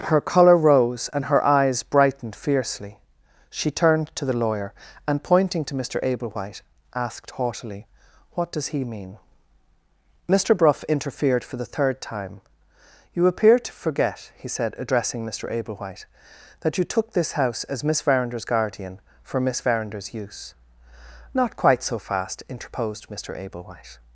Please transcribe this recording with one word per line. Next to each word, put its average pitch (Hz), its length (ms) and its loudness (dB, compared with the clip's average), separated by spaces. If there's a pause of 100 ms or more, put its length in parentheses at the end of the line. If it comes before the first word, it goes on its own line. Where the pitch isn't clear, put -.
Her 156 160 2
colour 180 360 8
rose, 131 560 4
and 139 120 -2
her 135 200 2
eyes 139 380 4
brightened 139 520 2
fiercely. 120 640 -4 (540)
She - 180 -4
turned 156 460 2
to - 100 -6
the 131 100 0
lawyer, 107 380 -2 (340)
and, 143 140 0
pointing 180 440 2
to 143 100 -8
Mister 127 260 -4
Ablewhite, 110 640 -4 (320)
asked 123 360 -6
haughtily, 113 560 -6 (440)
"What 175 200 -4
does 147 160 -6
he 139 160 -4
mean?" 104 360 -10 (1080)
Mister 196 280 4
Bruff 156 300 4
interfered 135 580 0
for - 140 -10
the 120 100 -6
third 135 340 -2
time. 98 400 -10 (720)
"You 175 140 2
appear 214 320 6
to - 120 -10
forget," 139 640 -4
he - 120 -14
said, 117 320 -4
addressing 120 440 -2
Mister - 260 -8
Ablewhite, 104 580 -8 (540)
"that 160 180 -2
you 180 40 0
took - 280 -2
this 170 220 -2
house 127 320 -2
as 139 180 -6
Miss 151 180 0
Verinder's 123 440 0
guardian, 104 560 -2 (200)
for - 180 -4
Miss 127 220 -2
Verinder's 110 540 -2
use." - 400 -12 (800)
"Not 254 200 0
quite 135 280 4
so 117 160 -4
fast," 95 500 -6
interposed 110 640 -8
Mister - 240 -10
Ablewhite. 90 640 -14 (160)